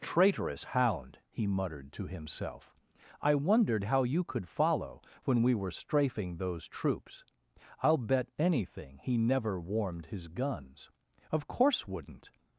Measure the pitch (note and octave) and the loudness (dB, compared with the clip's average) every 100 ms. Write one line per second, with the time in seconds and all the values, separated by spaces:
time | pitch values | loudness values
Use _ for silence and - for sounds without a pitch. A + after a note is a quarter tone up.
0 | - E3 G3 F3 E2 C#2+ - B2+ B2 E2+ | 0 4 4 4 -4 -4 -2 2 2 0
1 | B1+ - _ - G#2 F#2+ F#2 D2+ C#2 - | -8 -20 _ -2 0 0 -2 -6 -10 -8
2 | E2 E2 D2+ - F2 B1+ - _ _ _ | -6 -6 -8 -6 -6 -8 -18 _ _ _
3 | - - D3 D3 D3 A3+ D#3+ A2 G2+ C3+ | -20 -4 0 2 4 4 4 2 2 2
4 | B2+ D#3 F3 B2+ F2+ - D#3 C#3 C#2 B1 | 2 0 0 -4 -4 0 2 2 -4 -12
5 | - - - A#2+ A#2+ A2+ F#2+ - - D3 | -20 -8 0 4 4 2 -2 -6 0 2
6 | C#3 - F2+ E2+ F#2 E2+ - - D#3 G#2+ | 2 0 -4 -2 -4 -4 -8 -2 -2 -2
7 | - - _ _ _ _ - - C#3 D#3+ | -6 -20 _ _ _ _ -20 -2 2 2
8 | A2 C3 B2+ - F3 D3 F2+ - C#2+ C#2 | 2 0 0 0 2 2 0 -8 -12 -8
9 | - A#2+ A#2 C3 G#2+ F#2 E2+ G#2+ G2 E2+ | 0 2 4 2 0 -2 -2 0 0 -4
10 | E2 G2+ E2 F2 C#3 B2 C2+ - - _ | -6 -8 -8 -4 -4 -4 -10 -20 -20 _
11 | _ _ _ D#3+ - - C4+ - - F#2 | _ _ _ -6 -4 2 2 2 -4 -8
12 | C#2+ C#2+ - _ _ | -8 -16 -18 _ _